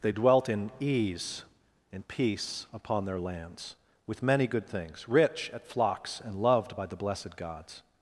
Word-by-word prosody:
They 105 - +2
dwelt 130 +4 +6
in 105 -1 -1
ease 115 -11 -1 0.5
and 95 +3 -12
peace 115 -7 -1
upon 105 -2 -2
their 95 -1 -4
lands 85 -1 -9 0.3
with 110 +3 -7
many 135 0 +5
good 110 -3 -2
things, 85 -7 -8
rich - - +4
at - - -12
flocks - - -1
and 100 -2 -9
loved 120 -3 +4
by 100 -2 -5
the - - -11
blessed 100 -1 -5
gods. 80 -2 -11
105 Hz, 165 wpm, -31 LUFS, 95-120 Hz, 0.5 s, dwelt